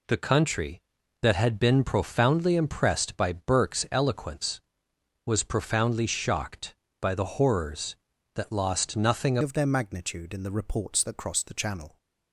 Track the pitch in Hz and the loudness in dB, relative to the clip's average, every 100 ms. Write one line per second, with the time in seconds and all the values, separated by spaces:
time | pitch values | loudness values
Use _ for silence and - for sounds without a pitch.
0 | - 117 - 143 160 - 73 85 _ _ | -2 -2 4 4 4 -2 -6 -8 _ _
1 | _ _ 117 95 120 107 120 135 127 107 | _ _ 2 4 2 2 4 4 4 0
2 | - - 120 165 175 170 151 - 117 85 | 0 2 4 4 2 2 0 2 2 2
3 | - - 92 87 - 131 98 - - 127 | -4 -2 -2 -2 2 2 2 -2 -2 0
4 | 139 - - 76 - - _ _ _ _ | 0 -2 -8 -6 -8 -8 _ _ _ _
5 | _ _ - 110 - 113 - 110 117 117 | _ _ -2 -2 0 -4 0 2 2 2
6 | 113 - - 101 - - - _ _ _ | 0 -2 0 -2 -2 -12 -16 _ _ _
7 | 95 95 95 - 139 98 76 76 - - | -4 -2 -4 2 2 2 -2 -8 -10 -12
8 | _ _ _ - - 104 95 92 - 110 | _ _ _ -10 -4 -2 0 0 -2 2
9 | 107 120 139 123 143 151 139 135 120 90 | 2 2 0 2 0 0 2 0 -2 -6
10 | - 85 82 98 98 104 101 113 95 - | -8 -8 -10 -8 -4 -4 -2 -4 -2 -2
11 | - 107 98 - - - 107 95 76 _ | -2 -6 -4 -4 -4 -6 -6 -6 -12 _
12 | _ _ _ | _ _ _